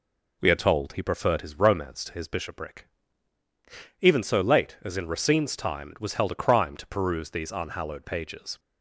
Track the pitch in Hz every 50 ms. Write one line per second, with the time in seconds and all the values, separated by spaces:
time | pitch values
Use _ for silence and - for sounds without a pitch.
0 | _ _ _ _ _ _ _ _ - - 85 - - 98 82 76 69 - - -
1 | 95 - 87 - - 98 82 78 - 80 73 73 98 110 101 80 71 67 62 -
2 | - - - 87 82 - - 92 - - - - 80 76 _ - _ _ _ _
3 | _ _ _ _ _ _ _ _ _ _ _ _ _ _ - - - - _ _
4 | - 180 160 123 101 - 123 101 92 107 143 135 76 - - _ - 104 87 95
5 | 87 80 82 - - - 151 156 151 - - - - 95 76 71 71 76 80 -
6 | 107 101 - - 110 90 85 - - - 123 113 90 73 71 - - _ - 101
7 | 95 92 87 82 80 - - 85 80 - 95 95 85 76 - 90 80 76 73 71
8 | _ - 95 85 82 - - - _ - - _ _ _ _ _